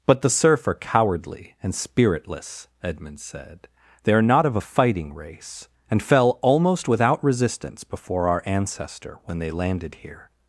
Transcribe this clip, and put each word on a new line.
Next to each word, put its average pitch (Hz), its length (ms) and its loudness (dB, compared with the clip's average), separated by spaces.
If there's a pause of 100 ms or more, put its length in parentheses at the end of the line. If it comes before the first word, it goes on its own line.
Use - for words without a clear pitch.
"But 135 160 4
the 139 80 2
serf - 380 2
are 90 80 -2
cowardly - 840 -2
and 95 140 -4
spiritless," - 920 -2 (160)
Edmund 76 360 -10
said; 73 480 -18 (360)
"they 107 100 4
are 110 80 6
not 127 240 6
of 127 100 0
a 101 60 2
fighting 92 520 0
race, 76 540 -18 (220)
and 107 120 0
fell 127 400 4
almost 170 460 2
without 120 340 2
resistance 123 640 -2
before 90 440 -4
our 87 180 0
ancestor 98 800 -6
when 85 120 -8
they 82 120 -4
landed 87 460 -4
here." - 340 -20 (180)